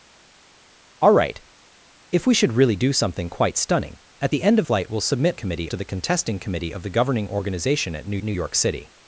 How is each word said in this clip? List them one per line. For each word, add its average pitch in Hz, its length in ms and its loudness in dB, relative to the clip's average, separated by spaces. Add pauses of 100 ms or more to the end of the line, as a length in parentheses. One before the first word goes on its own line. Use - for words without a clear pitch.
(1000)
All 196 140 8
right. 82 300 2 (680)
If 175 160 2
we 254 60 6
should 139 220 2
really 117 220 4
do 127 140 2
something 92 380 -2
quite - 300 0
stunning, 127 400 -2 (200)
at 139 140 -2
the 139 140 -2
end 214 160 6
of 156 60 -4
flight 101 240 0
we'll 110 100 -2
submit 139 360 0
committee 85 340 -4
to 95 120 -6
the 95 80 -6
contesting 101 520 -4
committee 82 340 -4
of 90 120 -10
the 98 80 -6
governing 117 360 0
organization 95 680 -2
at 76 100 -10
New 101 160 -4
New 107 120 -4
York 87 220 -4
City." 76 380 -2 (160)